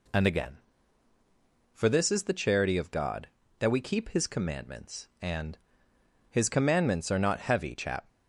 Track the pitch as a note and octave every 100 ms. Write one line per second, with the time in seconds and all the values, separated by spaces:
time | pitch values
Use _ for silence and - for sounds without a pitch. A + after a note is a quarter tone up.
0 | _ G2+ G2 D#2+ C2 C#2 _ _ _ _
1 | _ _ _ _ _ _ _ _ A2+ D3
2 | E3+ G#3 - F#3 - G2+ G2 F2+ D#2+ E2
3 | C#2 G#1 - _ _ _ A2+ B2+ - G#3
4 | A3 F3 - - F2 C#2 B1 B1 - -
5 | - _ F2+ E2 D#2 - _ _ _ _
6 | _ _ _ B2 A2 C3+ C#3 E3+ D#3+ F2
7 | - F#2+ G2 - - A#2 D2+ B1 D2 C2
8 | _ _